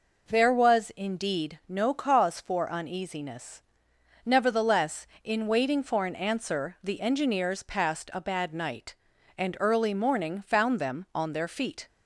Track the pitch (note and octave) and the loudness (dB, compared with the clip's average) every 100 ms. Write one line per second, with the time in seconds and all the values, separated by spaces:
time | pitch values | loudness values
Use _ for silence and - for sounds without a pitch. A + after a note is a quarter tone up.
0 | _ _ _ A3 A#3 B3 A#3+ A#3 A3 - | _ _ _ 4 6 6 6 6 2 -8
1 | G3 F#3 G3+ F#3 D3+ E3 - F#3 A3+ - | -6 -4 -2 -2 -4 -8 -8 -2 -2 -2
2 | C4+ C4 F3+ - - F3+ D#3+ E3+ D#3+ F3+ | 4 4 4 0 -4 -2 -2 -4 -6 -8
3 | F#3 D#3 C#3 A#2+ - - _ _ _ _ | -8 -8 -10 -12 -16 -20 _ _ _ _
4 | _ _ A3+ C4 B3 A3 A3+ G3+ D#3 - | _ _ 2 4 4 2 4 2 2 -6
5 | - - - A3 G#3+ A3+ C4 C#4+ C4 G#3+ | -16 -16 -6 -4 0 2 2 0 0 -2
6 | F#3 D#3+ G#3 A3+ - D#3 C#3+ - F#3 G3+ | -2 -4 -2 -4 -2 -4 -4 -8 -8 -4
7 | G#3+ C#4 C#4+ G3 F3+ F#3+ - G#3 E3 D#3 | -2 0 0 0 -2 -4 -6 0 0 -2
8 | - F#3 F#3+ F#3 F3+ D#3+ D#3+ A2+ - - | -8 -8 -4 -2 -2 -4 -4 -6 -12 -20
9 | _ _ _ - F#3 E3+ G#3 A3+ A3 G3 | _ _ _ -6 -4 0 2 2 2 0
10 | A#3+ B3+ D#3 F#3+ - G#3+ A#3 A#3 C3+ C3 | 0 0 -2 -6 0 2 2 0 -2 -4
11 | F#3+ D#3+ D#3+ D3+ E3 - A#3+ - - _ | -6 -4 -2 -2 -4 -4 -6 -6 -18 _